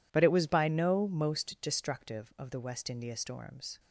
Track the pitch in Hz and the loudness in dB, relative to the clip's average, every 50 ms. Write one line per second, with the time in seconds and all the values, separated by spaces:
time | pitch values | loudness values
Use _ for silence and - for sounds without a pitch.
0 | _ _ - 156 165 170 170 180 165 147 - 160 156 160 156 160 170 180 185 196 | _ _ 4 6 6 8 8 6 4 4 2 2 4 4 2 2 2 2 2 2
1 | 208 202 185 151 151 151 151 - - - - _ - 151 - - - - 131 - | 2 0 0 0 0 0 0 -2 -6 -8 -10 _ -6 -4 -4 -4 -4 -4 -6 -6
2 | - - 113 107 107 - _ - 139 127 135 127 120 127 123 - - - 123 120 | -8 -10 -8 -8 -10 -12 _ -14 -10 -8 -8 -8 -6 -6 -8 -8 -8 -8 -8 -6
3 | 120 120 117 113 - - 127 127 117 - 131 131 - - - - _ _ | -6 -8 -6 -6 -6 -8 -8 -10 -10 -12 -12 -12 -12 -12 -12 -14 _ _